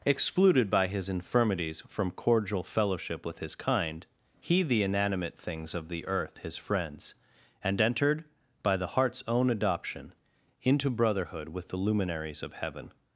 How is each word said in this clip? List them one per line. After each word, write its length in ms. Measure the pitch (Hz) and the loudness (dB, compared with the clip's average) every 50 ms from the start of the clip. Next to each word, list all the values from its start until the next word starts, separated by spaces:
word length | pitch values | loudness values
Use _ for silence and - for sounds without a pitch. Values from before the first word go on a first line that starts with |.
| _ | _
Excluded 680 | 143 139 - - - - 180 196 190 165 131 113 95 | 2 0 2 0 0 4 6 6 6 6 6 4 4
by 160 | 104 98 95 | 2 2 2
his 220 | 92 98 101 92 95 | 2 0 -2 -2 0
infirmities 720 | 95 90 - - - 123 117 110 98 85 85 80 80 - | -2 -4 -4 2 2 4 4 4 2 0 -2 -4 -4 -8
from 280 | - - - - 98 90 | -12 -8 -4 -2 -2 -2
cordial 540 | - - - 123 117 113 104 95 104 92 90 | -2 0 2 2 2 2 2 -2 -4 -4 -4
fellowship 600 | - - 110 107 101 95 85 - - 85 78 - | -2 0 0 2 2 0 -2 -4 -6 -8 -6 -6
with 140 | 85 - | -8 -6
his 160 | - 82 78 - | -6 -8 -8 -8
kind, 540 | - - - 131 104 85 80 80 80 - _ _ _ _ _ _ _ | -4 -2 0 0 0 0 -2 -4 -8 -12 _ _ _ _ _ _ _
he 240 | - - 170 185 180 | -2 2 2 2 4
the 180 | 143 123 107 | 2 2 2
inanimate 560 | 101 98 98 101 101 101 98 92 87 76 - | 2 2 2 2 0 0 0 -2 -2 -4 -6
things 380 | - - 92 82 80 80 82 - | -8 -8 -8 -6 -6 -6 -6 -6
of 140 | 85 78 78 | -6 -6 -4
the 140 | 87 82 76 | -8 -6 -4
earth 320 | 87 98 92 80 - _ - | -4 -4 -4 -4 -6 _ -10
his 180 | - 85 - | -8 -8 -8
friends, 560 | - - - 104 92 85 76 73 - - - - _ _ _ _ _ - _ _ _ - | -8 -4 -2 -2 0 0 -4 -6 -10 -12 -12 -12 _ _ _ _ _ -20 _ _ _ -2
and 160 | 104 101 101 | -2 2 2
entered, 460 | 107 120 120 - 143 143 151 160 - _ _ _ _ _ _ _ - | 2 2 2 2 2 0 0 -2 -6 _ _ _ _ _ _ _ 0
by 140 | 104 95 | 0 2
the 200 | 92 92 87 - | 2 -2 0 2
heart's 260 | 127 131 123 - - - | 2 2 2 0 -4 -4
own 240 | - 117 123 127 127 | 0 2 2 4 2
adoption, 640 | 117 101 107 98 87 82 - - - - 69 69 - _ _ _ _ _ _ _ _ _ - | 2 2 2 0 0 0 -4 -8 -8 -8 -12 -14 -18 _ _ _ _ _ _ _ _ _ 2
into 260 | 127 139 143 139 139 | 2 4 4 2 0
brotherhood 600 | 123 110 117 110 104 98 87 - - 80 76 76 | 2 2 2 2 2 0 -2 -4 -6 -8 -8 -6
with 180 | 80 90 85 | -6 -8 -6
the 100 | - - | -4 -4
luminaries 640 | 92 95 104 107 104 95 90 82 80 78 78 76 - | 0 0 2 2 2 2 0 -2 -4 -4 -6 -6 -8
of 120 | - 78 - | -10 -10 -8
heaven! 380 | - - 80 71 73 64 - - _ _ _ _ | -6 -6 -6 -6 -10 -14 -14 -18 _ _ _ _